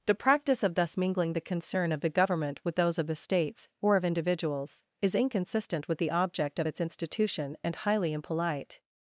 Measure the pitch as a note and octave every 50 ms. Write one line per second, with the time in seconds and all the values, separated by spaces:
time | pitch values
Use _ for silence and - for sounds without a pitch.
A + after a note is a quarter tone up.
0 | _ - G#3 - - C4 C#4 D4 _ C#4+ C4 - - F#3 E3+ F#3 F3 E3+ - F#3+
1 | F3+ F#3 F#3 F#3 E3+ E3 E3 E3 - - F3+ E3+ - - - F#3+ F3 E3 D#3 D3
2 | - D#3+ D3 F3+ F#3 F#3+ F#3 E3 D3+ C#3+ C#3+ - _ E3+ E3 - E3+ F3 E3 -
3 | D3+ D#3+ D#3 - - - F#3+ F3+ D#3+ D3+ - - - _ _ _ - G#3 G#3 F#3
4 | F3 F3 E3+ E3+ D#3 F3+ F3+ E3+ - D3+ C#3+ C#3 C#3 C#3+ - - _ _ _ _
5 | - F#3+ E3+ G3+ B3+ C4+ - F#3+ F3+ - - A3 - - - D#3 - - E3 -
6 | E3+ D3+ D#3+ E3+ F#3 F3 - - D3+ D3 _ - D#3 D#3+ - - E3+ E3 - -
7 | E3+ D#3+ - - G#3+ G3+ - - D3 C#3 - - - E3+ D#3+ - - G#3 G#3+ G#3+
8 | F#3 D#3+ D3+ D3+ D3+ - D#3+ D#3+ E3+ E3+ D3+ C#3+ C3+ _ - - _ _ _ _